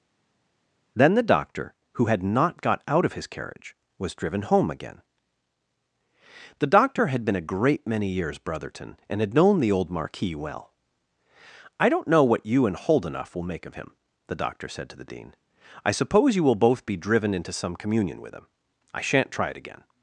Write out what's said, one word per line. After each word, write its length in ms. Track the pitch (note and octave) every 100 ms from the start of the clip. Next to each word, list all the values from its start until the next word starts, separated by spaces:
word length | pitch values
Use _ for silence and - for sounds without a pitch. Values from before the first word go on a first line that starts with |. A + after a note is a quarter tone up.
| _ _ _ _ _ _ _ _ _ G#2+
Then 180 | C#3+
the 80 | G#3+
doctor, 500 | A#3 E2+ C#2+ - B1+ _ _
who 120 | -
had 180 | A2+ G#2+
not 380 | F#2+ A#2 E3 -
got 200 | A#2+ G2+ -
out 180 | D3+
of 100 | E3+
his 120 | - -
carriage, 480 | - - - - _ _ _
was 160 | F#2+
driven 300 | - E2 G2
home 260 | G2 G3 G#2
again. 320 | C2+ A1+ G1+ _ _ _ _ _ _ _ _ _ _ _ _ _ - - _
The 80 | C#3+
doctor 400 | G3+ C4+ - G3
had 180 | B2+ A2
been 100 | F#2+
a 60 |
great 440 | D#2+ F#2+ B2+ D3 A2
many 220 | A2 G2+
years 300 | F#2 D#2+ D2
Brotherton, 600 | - D#2 C#2+ - A1 - -
and 100 | G#2
had 140 | G#2+
known 260 | B2+ F#3+ G3
the 120 | A2+
old 180 | F#2+ E2+
Marquis 460 | F2 D2+ - F#2+ D2
well. 360 | D2+ C2 - _ _ _ _ _ _ _ - - - -
"I 100 | G#3
don't 160 | E4+ -
know 160 | D#3+
what 240 | C3 A2 G#2+
you 220 | C3 A2+
and 80 | F2
Holdenough 580 | - D3+ D#2+ C2+ -
will 80 | F2+
make 240 | F2 E2 -
of 80 |
him," 220 | D2+ - _ _ _ -
the 80 | D#2+
doctor 320 | C2 - -
said 200 | - C2+
to 60 | C2
the 80 |
Dean. 300 | B1+ A#1+ A1+ _ _ _ - -
"I 60 | -
suppose 460 | G2+ C3 G3+ C#4+ G3
you 80 |
will 100 | C#3+
both 320 | G#2+ A#2 B2+ -
be 100 | F#2+
driven 380 | F#2+ A2+ G#2
into 180 | F#2+ F2
some 240 | - F#2+ F2
communion 460 | G#2 A2+ F#2 A#1
with 100 | A#1
him. 140 | - _ _ _ _ _
I 80 | -
shan't 300 | - C#3 -
try 180 | - E2+
it 80 | C2+
again." 260 | - - _ _